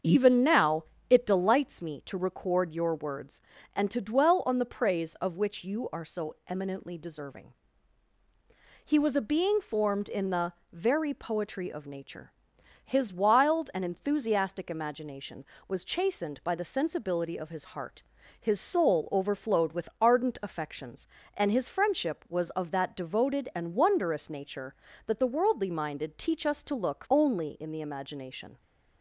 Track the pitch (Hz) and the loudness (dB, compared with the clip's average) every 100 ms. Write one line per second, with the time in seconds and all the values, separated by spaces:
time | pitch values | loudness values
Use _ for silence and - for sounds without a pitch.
0 | 170 247 254 247 269 269 156 156 - _ | 6 8 8 6 6 6 4 2 -4 _
1 | _ 247 247 190 185 262 269 - 165 143 | _ 4 6 2 4 4 2 -6 -8 -8
2 | - 190 180 - 190 180 175 156 165 156 | -8 -4 -4 -4 0 0 0 -2 -2 -2
3 | 147 139 135 - _ - - - 202 247 | -4 -6 -10 -16 _ -20 -10 -4 -2 -2
4 | 196 240 311 359 - 254 247 - 226 170 | 0 2 4 4 2 0 -2 0 0 2
5 | 165 - 185 170 208 - 185 208 254 165 | -2 -4 -6 -2 -4 -4 -6 -6 -6 -8
6 | 160 - 156 - - 185 190 185 - 170 | -8 -6 -8 -8 -8 -6 -4 -6 -8 -10
7 | 165 160 139 - - _ _ _ _ _ | -10 -10 -12 -14 -20 _ _ _ _ _
8 | _ _ _ _ _ _ _ - - 302 | _ _ _ _ _ _ _ -20 0 2
9 | 294 269 208 302 381 415 - 214 208 202 | 4 0 0 0 2 0 0 0 0 0
10 | 208 202 196 175 175 _ _ 170 208 302 | -2 -4 -2 -2 -2 _ _ -4 0 0
11 | 302 277 - 214 208 - 180 - 143 139 | -2 -6 -4 -4 -4 -6 -8 -8 -10 -14
12 | 143 - 135 _ _ _ _ - - 269 | -14 -16 -18 _ _ _ _ -20 -2 -2
13 | 226 180 202 240 285 320 294 185 180 175 | -2 0 4 6 6 2 -2 -4 -4 -4
14 | 285 294 226 208 190 - 180 160 151 151 | -2 0 2 0 0 -4 -8 -6 -6 -6
15 | 151 135 - 113 - - - 185 - - | -10 -10 -12 -14 -16 -20 -6 -6 -4 -2
16 | 381 - 156 143 - 170 175 262 311 - | 0 -2 -6 -4 -4 -4 -2 -2 0 -2
17 | 202 170 165 165 156 160 - 151 127 - | -2 -2 -2 -6 -8 -10 -10 -10 -10 -12
18 | _ _ - - - 202 - 349 302 170 | _ _ -20 -6 -2 0 0 4 4 4
19 | - 196 190 202 220 180 160 160 - _ | 2 0 0 -4 0 2 2 -2 -8 _
20 | 226 247 247 - 202 - 156 - 123 - | 4 6 2 -4 -10 -8 -8 -10 -12 -12
21 | - - - - 202 233 247 - 415 - | -14 -18 -20 0 2 2 0 0 2 2
22 | 170 147 - 175 165 - 175 185 185 - | -4 -6 -4 -2 -2 -2 -2 0 -2 -4
23 | 165 208 269 277 254 170 170 180 370 381 | -2 0 2 0 -4 -6 -4 2 4 4
24 | 175 151 - 151 139 147 131 _ - - | 0 -2 -4 -10 -10 -10 -10 _ -20 -16
25 | - 220 254 277 403 320 190 165 151 143 | -6 -2 0 2 0 2 -2 -2 -4 -4
26 | 156 - - 320 294 294 - 262 175 143 | -8 -4 -4 0 -2 -2 -4 -2 -2 -4
27 | - 294 302 196 151 - 156 156 151 139 | 2 4 4 2 -4 -6 -8 -6 -6 -8
28 | 139 147 131 - - - _ _ _ _ | -8 -10 -10 -14 -16 -20 _ _ _ _